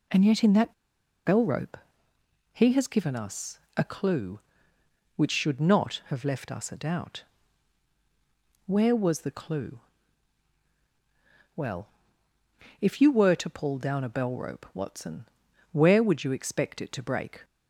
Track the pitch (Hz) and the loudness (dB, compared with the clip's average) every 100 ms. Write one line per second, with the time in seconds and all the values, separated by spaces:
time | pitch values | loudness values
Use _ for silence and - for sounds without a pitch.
0 | _ 190 202 220 220 196 233 _ _ _ | _ 4 4 6 6 4 2 _ _ _
1 | _ _ - 208 214 - - - _ _ | _ _ 2 2 2 -2 -6 -16 _ _
2 | _ _ _ _ _ - 240 262 254 220 | _ _ _ _ _ 2 4 4 0 -2
3 | 160 123 104 - - - _ - - - | -2 -6 -8 -10 -14 -16 _ -4 -4 -2
4 | 190 165 95 104 _ _ _ _ _ _ | -2 -2 -4 -12 _ _ _ _ _ _
5 | _ - 151 - 160 127 156 202 - - | _ -2 -2 0 -4 0 2 2 0 -10
6 | - 135 139 131 - 131 - - 147 170 | -8 -6 -4 -6 -8 -12 -10 -10 -6 -6
7 | - - - _ _ _ _ _ _ _ | -8 -16 -20 _ _ _ _ _ _ _
8 | _ _ _ _ _ _ - 202 226 240 | _ _ _ _ _ _ -2 2 2 2
9 | 185 156 - - - 156 117 120 _ _ | 0 -2 -6 -10 -8 -6 -6 -14 _ _
10 | _ _ _ _ _ _ _ _ _ _ | _ _ _ _ _ _ _ _ _ _
11 | _ _ _ _ _ - 135 90 - _ | _ _ _ _ _ -6 -6 -6 -10 _
12 | _ _ _ _ _ _ - _ 196 - | _ _ _ _ _ _ -20 _ -2 4
13 | 294 240 196 170 170 - 147 139 139 139 | 4 6 4 2 -2 -6 -6 -4 -4 -4
14 | 127 131 123 123 - 64 - - 98 - | -4 -4 -4 -4 -8 -12 -14 -8 -8 -8
15 | 170 85 117 _ _ _ _ 147 165 208 | -12 -12 -16 _ _ _ _ 2 4 6
16 | 226 151 139 131 - - 113 - - - | 4 0 -2 -6 -6 -4 -6 -6 -12 -10
17 | 120 120 - - - _ | -6 -6 -6 -14 -20 _